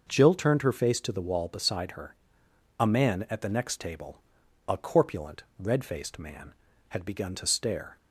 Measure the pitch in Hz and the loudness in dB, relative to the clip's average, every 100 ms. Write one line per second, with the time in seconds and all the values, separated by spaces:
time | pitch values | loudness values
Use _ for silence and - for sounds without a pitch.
0 | - - 147 180 147 147 131 - 120 120 | -2 8 8 8 2 4 2 2 0 0
1 | - 104 90 90 85 98 - 95 92 - | -2 -4 -2 -2 -2 -4 -2 -2 -6 -10
2 | 73 _ _ _ _ _ _ - 113 117 | -16 _ _ _ _ _ _ 2 4 6
3 | 135 92 107 110 104 110 123 - 85 80 | 4 2 -4 -4 -2 -2 -2 -6 -8 -8
4 | 82 - _ _ _ _ - 95 - 170 | -12 -16 _ _ _ _ -4 -4 4 4
5 | 147 87 76 - - - 95 127 - 76 | 4 -4 -8 -14 -20 -8 -2 -2 -2 -8
6 | - - 80 73 71 _ _ _ _ 98 | -10 -12 -14 -16 -18 _ _ _ _ -8
7 | 90 101 95 92 90 - 117 87 - - | -6 -6 -6 -4 -2 -2 -2 -4 -8 -18
8 | _ | _